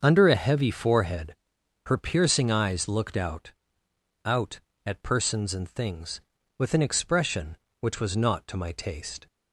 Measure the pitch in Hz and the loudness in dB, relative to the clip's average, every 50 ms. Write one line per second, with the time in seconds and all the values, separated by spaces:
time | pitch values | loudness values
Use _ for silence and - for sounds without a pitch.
0 | - 143 165 190 202 175 135 98 - 123 147 147 139 117 - - - 113 117 117 | 6 6 8 8 8 8 6 4 4 0 2 2 2 0 -2 0 0 4 4 4
1 | 98 82 90 82 80 78 - _ _ _ _ _ _ _ _ _ _ - 131 - | 2 2 -4 -6 -8 -12 -14 _ _ _ _ _ _ _ _ _ _ -4 -4 -2
2 | - - - 165 180 156 - - 131 117 110 107 107 98 92 90 - - 101 110 | -2 -2 0 2 2 2 2 2 2 2 2 2 2 0 0 -2 -4 -2 -2 -2
3 | 110 - - 98 92 85 80 80 _ - _ _ _ _ _ _ _ _ _ _ | -2 -2 -4 -4 -4 -4 -6 -8 _ -20 _ _ _ _ _ _ _ _ _ _
4 | _ _ _ _ _ 110 120 127 107 - - - _ _ _ _ _ 104 101 _ | _ _ _ _ _ -2 0 0 -2 -4 -8 -18 _ _ _ _ _ -8 -8 _
5 | - - 123 123 - - - 107 104 95 92 92 92 - _ - 120 107 87 80 | -2 -2 0 0 0 -2 -2 -2 -4 -4 -4 -6 -8 -6 _ -6 -4 -4 -6 -8
6 | 82 - - - _ _ _ _ _ _ _ - 135 - - 160 151 123 - - | -10 -12 -12 -14 _ _ _ _ _ _ _ -4 -2 2 2 2 2 2 0 -4
7 | - - 170 175 156 - - 101 78 76 80 _ _ _ _ _ - 113 - - | -2 0 0 0 0 0 -4 -4 -6 -6 -12 _ _ _ _ _ -4 -4 -2 -2
8 | 113 101 92 110 117 120 98 80 _ - - 95 90 85 82 - - 104 82 76 | -4 -2 0 0 2 2 0 -2 _ -8 -6 -6 -6 -6 -8 -8 -8 -10 -10 -8
9 | - - - - - _ _ _ _ _ | -12 -12 -14 -14 -18 _ _ _ _ _